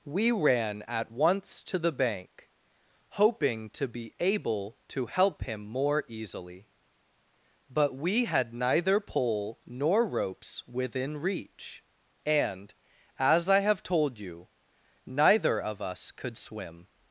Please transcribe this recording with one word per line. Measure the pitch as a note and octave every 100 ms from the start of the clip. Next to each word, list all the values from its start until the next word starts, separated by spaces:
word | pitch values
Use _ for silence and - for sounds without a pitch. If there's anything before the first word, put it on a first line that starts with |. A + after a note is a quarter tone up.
We | D3 D#3+ A3+
ran | A3+ D3+ B2 A2 G#2 G#2
at | A#2 A2+
once | A#2 D#3+ G3 - -
to | - F3+
the | E3
bank, | C#3 B2 G2 F#2 - _ _ _ _ _ _ _
hoping | - G#3+ G#3+ C#3 A2 A2
to | - C3
be | A#2 A#2 _
able | F3+ G#3 B2+ G#2+ G2+ - _
to | - A#2+
help | - G3 D3+
him | - G#2+
more | G#2 B2 C#3+ D3+ C#3
easily; | A2+ G#2+ G2+ F2+ F#2 G#2 _ _ _ _ _ _ _ _ _ _
but | C3 C#3+ C3
we | E3 A3 A3+
had | D3+ A#2
neither | A#2 B2 D#3 F3+ G3+
pole | - D3 B2 G#2+ G#2 - -
nor | B2 D3 G#3 A3
ropes | A#2+ G2 F#2+ - - -
within | B2 B2+ B2+ C3+ D3+
reach, | E3 F3+ G2 - - - _ _ _ _
and, | D3+ D3+ A#2+ F#2+ G#2 - _ _ _ -
as | C3+ E3 E3+
I | G3
have | G3+ G3+
told | - F3 D3 A2
you, | F#2+ E2+ F2 _ _ _ _ _
neither | - C3 D#3 G#3+ D#3 A2
of | F#2+ G2+
us | G2 F#2 -
could | - B2+ A2+
swim. | - G#2+ F2+ E2+ F2 _ _